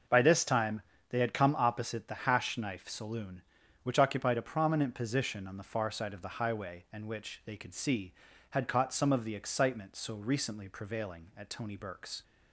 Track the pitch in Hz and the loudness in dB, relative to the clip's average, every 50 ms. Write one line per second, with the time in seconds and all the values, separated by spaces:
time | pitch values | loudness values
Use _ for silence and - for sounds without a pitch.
0 | _ _ - 123 123 151 170 - - - 131 120 110 107 107 107 - _ _ _ | _ _ 6 8 8 8 6 6 4 2 2 2 2 0 -2 -6 -8 _ _ _
1 | _ _ - 123 123 117 - - 139 139 147 135 123 120 117 - 113 - - 113 | _ _ 0 2 2 2 4 4 4 6 6 4 2 2 2 2 -6 -4 -6 -6
2 | - - 127 - - 135 127 123 - - - 123 110 101 92 90 - - - - | -6 -8 -10 -2 2 2 2 4 2 -2 -4 -4 -4 -4 -6 -8 -10 -14 -10 -10
3 | 113 107 113 113 104 95 92 90 _ _ _ _ _ _ _ _ _ 123 123 - | -8 -6 -6 -6 -6 -8 -12 -14 _ _ _ _ _ _ _ _ _ 2 6 6
4 | 139 135 - 135 - 127 120 117 104 - - 156 160 156 160 151 143 127 123 - | 6 6 4 0 2 2 2 0 -2 -2 0 2 2 4 4 2 2 0 0 -4
5 | 120 107 113 135 131 - - 104 95 95 95 98 98 - - 113 110 107 - - | -4 0 0 0 0 -2 -6 -8 -8 -8 -10 -10 -12 -4 -2 0 0 0 -2 -4
6 | 113 101 101 90 92 95 - - 120 117 113 107 101 87 87 87 - _ - 107 | -6 -6 -6 -8 -10 -10 -4 -2 0 0 0 -2 -4 -8 -10 -12 -16 _ -12 -10
7 | 107 107 113 107 104 - - - _ - 107 - - 92 90 - - 151 131 107 | -6 -6 -6 -6 -8 -12 -14 -12 _ -12 -12 -12 -12 -14 -12 -4 0 0 0 0
8 | 95 87 _ - - - - - _ _ - 139 123 - - 123 135 - - - | -2 -8 _ -20 -20 -20 -20 -20 _ _ -2 -2 -2 2 2 2 2 2 0 0
9 | 147 143 139 123 110 110 107 101 - - - - 135 131 123 110 95 95 - - | 2 4 4 2 0 -4 -6 -6 -6 -6 2 2 2 2 2 -4 -12 -12 -12 -10
10 | - - 113 107 101 117 139 143 - - 104 107 98 92 - - 110 98 113 110 | -8 -8 -8 -6 -2 0 0 0 0 -6 -6 -8 -12 -12 -10 -12 -8 -6 -4 -4
11 | 107 95 87 82 82 98 _ 104 104 _ - - 117 104 101 95 - 95 90 - | -4 -6 -8 -12 -16 -18 _ -16 -14 _ -10 -8 -8 -8 -8 -8 -8 -10 -10 -12
12 | - - - - - _ _ _ _ _ | -12 -12 -12 -12 -14 _ _ _ _ _